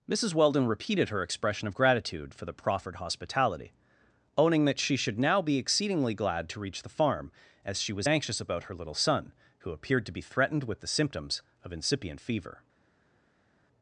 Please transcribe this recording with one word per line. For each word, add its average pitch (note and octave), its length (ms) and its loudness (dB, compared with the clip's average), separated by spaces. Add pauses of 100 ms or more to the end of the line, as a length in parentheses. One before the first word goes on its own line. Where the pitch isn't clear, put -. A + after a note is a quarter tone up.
Missus G3+ 280 0
Weldon D3 320 6
repeated B2+ 420 0
her G#2 120 -2
expression G#2 460 -2
of G2 80 -6
gratitude G#2+ 580 2
for - 120 -12
the E2+ 80 -8
proffered F#2+ 420 -2
hospitality, F2 760 -2 (680)
owning D#3 280 6
that C#3 140 2
she - 160 0
should A2 240 -2
now E3+ 220 4
be D3+ 160 0
exceedingly C#3+ 560 0
glad E2+ 360 -2
to - 100 -10
reach G2 240 -8
the - 60 -12
farm, G2 420 0 (320)
as G2 160 -4
she - 140 -4
was G2+ 160 0
anxious C#3+ 340 0
about F2 240 -4
her G2 100 -10
little D#2+ 200 -10
son, B2 380 0 (280)
who F2 120 -8
appeared A#2+ 340 0
to F2+ 60 -10
be E2+ 80 -8
threatened C3+ 420 0
with A2 180 -6
the F2 60 -12
symptoms F2 560 -2 (220)
of F2 80 -10
incipient E2 480 -4
fever. - 420 -6 (1200)